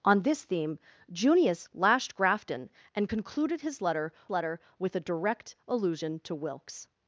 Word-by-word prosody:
On 200 0 +7
this 295 +5 +1
theme 160 -4 -2 0.3
Junius 240 - +4
lashed 220 +8 +4
Grafton 185 - +1 0.3
and 205 -1 0
concluded 295 +10 -2
his 290 -8 -5
letter 160 -2 0 0.2
letter 165 -2 -1 0.2
with 190 0 -2
a 185 - 0
direct 180 +7 -2
allusion 165 -9 -1
to 170 - -6
Wilkes. 155 0 -8
190 Hz, 145 wpm, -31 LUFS, 165-230 Hz, 0.3 s, On